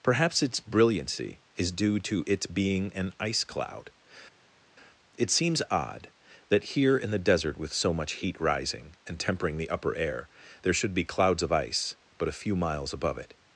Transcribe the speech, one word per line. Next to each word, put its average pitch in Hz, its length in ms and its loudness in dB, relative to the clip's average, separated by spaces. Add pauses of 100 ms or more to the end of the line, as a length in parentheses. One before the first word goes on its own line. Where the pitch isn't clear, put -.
Perhaps 131 380 2
its 123 180 -2
brilliancy 95 800 2 (140)
is 90 160 0
due 104 280 2
to 95 260 -2
its 98 220 0
being 98 460 0
an 95 260 -4
ice 110 240 -2
cloud. - 480 -8 (1200)
It - 140 0
seems 165 400 0
odd 67 400 -4 (400)
that - 260 2
here 135 220 6
in 117 140 -2
the 107 80 0
desert 80 400 2
with 78 120 -6
so - 220 0
much 80 200 -2
heat - 280 -4
rising 69 540 -2 (100)
and 82 140 -10
tempering 87 380 -2
the 80 120 -4
upper 82 260 -2
air 73 320 -4 (340)
there 92 120 2
should 101 200 0
be 92 100 0
clouds 92 400 2
of 78 80 0
ice 71 460 -2 (200)
but 80 120 -2
a 78 100 -8
few 104 160 -2
miles 78 380 -2
above 71 240 -2
it. - 200 -14 (180)